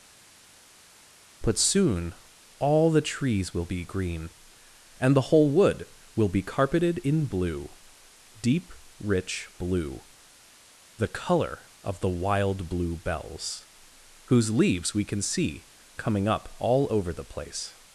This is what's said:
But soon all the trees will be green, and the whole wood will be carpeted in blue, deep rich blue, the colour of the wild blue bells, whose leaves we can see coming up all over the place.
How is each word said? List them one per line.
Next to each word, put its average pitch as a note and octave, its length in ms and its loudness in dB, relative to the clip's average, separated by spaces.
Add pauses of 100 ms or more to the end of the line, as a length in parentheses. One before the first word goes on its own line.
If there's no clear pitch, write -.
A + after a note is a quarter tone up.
(1400)
But A2+ 160 0
soon F#2+ 560 2 (460)
all D#3 320 4
the D#3 80 6
trees A2+ 520 -2
will E2+ 140 -4
be F2+ 180 -6
green, E2+ 460 -4 (720)
and C3+ 160 4
the C3 120 2
whole D3+ 220 6
wood C3+ 380 2 (260)
will G#2+ 140 2
be F#2 140 0
carpeted E3+ 560 0
in D3 280 0
blue, F2 460 -4 (680)
deep C#3 320 0 (280)
rich - 480 -4 (100)
blue, E2+ 460 -4 (960)
the G#2 100 0
colour - 600 -2 (140)
of F#2+ 160 -6
the G2 100 -2
wild F#2+ 600 0
blue F2 260 -2
bells, - 680 -8 (600)
whose A#2 260 4
leaves A#2 420 2
we G#2 100 0
can G2+ 200 -4
see G2+ 420 -4 (320)
coming G2+ 300 0
up - 320 -2
all C3 320 2
over G2 200 0
the D2+ 140 -10
place. - 500 -12 (200)